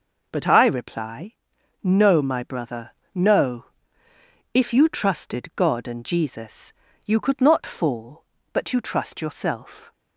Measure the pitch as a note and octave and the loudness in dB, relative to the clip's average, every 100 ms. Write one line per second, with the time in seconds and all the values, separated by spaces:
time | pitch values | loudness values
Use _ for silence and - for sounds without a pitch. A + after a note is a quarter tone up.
0 | _ _ _ D3+ E3+ F3 B3 C3 - - | _ _ _ -4 4 6 6 2 -6 -10
1 | A2 A#2 G3+ _ _ _ _ _ F3+ F#3+ | -8 -10 -14 _ _ _ _ _ 0 4
2 | G#3 E3 C3+ B2+ A#2+ B2+ A#2 A#2+ A2+ _ | 6 4 2 -4 -6 -8 -8 -10 -12 _
3 | _ F3+ F#3+ G3 C3+ A#2+ - _ _ _ | _ -2 2 4 2 -4 -14 _ _ _
4 | _ _ _ _ _ - - A#3 D#4 - | _ _ _ _ _ -2 2 2 2 2
5 | G3 E3+ - B2 - - F3 A#2+ A#2+ A#2+ | -2 -2 -6 -10 -8 0 0 0 -6 -10
6 | A#2 E3+ D3+ - A2+ - - _ _ _ | -4 -2 -2 -6 -14 -16 -20 _ _ _
7 | - G#3+ - C4+ C4 D#4+ - - D#3+ A#2 | -4 -2 0 4 4 4 0 -4 -2 -2
8 | A#2 D3 _ _ _ G#3+ G3 B3 - D#3 | -12 -20 _ _ _ -6 -2 -4 -2 -4
9 | - - D#3 - F3 A2+ - - - _ | -4 -8 -8 -4 -4 -6 -12 -20 -20 _
10 | _ | _